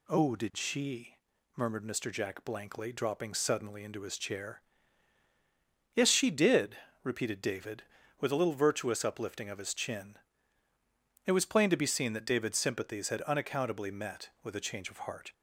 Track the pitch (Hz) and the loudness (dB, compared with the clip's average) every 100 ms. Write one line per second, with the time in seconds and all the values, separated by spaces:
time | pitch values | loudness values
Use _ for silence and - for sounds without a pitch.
0 | - 160 151 110 104 - - 143 139 120 | 2 4 4 2 -2 -2 -4 -4 -4 -6
1 | 117 _ _ _ _ - 120 107 107 104 | -10 _ _ _ _ -4 -2 -2 -4 -4
2 | 120 101 98 - - 107 104 - 113 123 | -4 -4 -4 -4 -6 -6 -8 -8 -8 -2
3 | 113 101 113 101 - 113 107 104 104 107 | -2 -2 -4 -2 0 0 -2 -10 -10 -10
4 | 98 - - 98 101 120 _ _ _ _ | -8 -6 -4 -4 -6 -12 _ _ _ _
5 | _ _ _ _ _ _ _ _ _ - | _ _ _ _ _ _ _ _ _ 4
6 | 240 - 262 139 185 220 101 - - _ | 6 6 2 6 8 8 4 -8 -20 _
7 | 131 120 120 98 107 95 104 110 - - | -6 -2 -2 -2 -2 -4 -8 -12 -16 -20
8 | _ _ 131 143 175 135 151 143 127 110 | _ _ 0 2 2 6 4 4 0 0
9 | 113 - 110 - 104 101 98 - - 107 | -2 -2 -6 -6 -10 -8 -6 -4 -4 -4
10 | 98 104 _ _ _ _ _ _ _ _ | -8 -20 _ _ _ _ _ _ _ _
11 | _ _ - 185 - 220 208 156 143 - | _ _ 2 2 4 4 6 4 2 0
12 | 127 110 110 123 107 - 139 120 - 104 | 0 -2 2 2 2 0 0 -2 -4 -4
13 | 95 110 - 147 - 143 123 107 101 98 | -4 -4 0 -2 0 -2 -2 -4 -6 -6
14 | 104 92 - _ 120 101 - 107 92 101 | -8 -8 -16 _ -8 -6 -6 -8 -10 -8
15 | - 101 - _ | -8 -8 -14 _